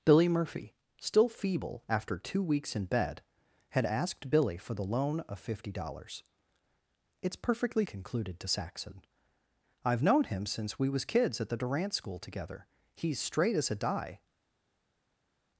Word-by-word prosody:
Billy 160 +2 +10
Murphy, 170 -1 -1 0.3
still 220 +3 +6
feeble 190 - -3
after 110 -4 0
two 190 - -2
weeks 150 -6 0
in 100 -3 -1
bed, - - 0 0.5
had - - +3
asked 135 -2 -2
Billy 135 - +4
for 115 +5 -7
the 100 -1 -4
loan 140 +10 0
of 100 -9 -9
fifty 110 -3 -6
dollars. - - -8 1.0
"It's 185 - -2
perfectly 235 -2 +1
concluded 100 - -5
to 95 - -9
Saxon. - - -3 0.8
"I've 120 -1 +2
known 285 - +7
him 100 - -4
since 110 0 -3
we 135 - +2
was 135 -1 0
kids 235 - +3
at 115 -4 -4
the 120 - -1
Durant 140 - -1
School 95 - -2
together. - - -9 0.3
He's 160 -5 -2
straight 180 +7 +2
as 150 - +2
a 105 - -1
die." - - -3
135 Hz, 155 wpm, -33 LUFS, 105-170 Hz, 1.0 s, Billy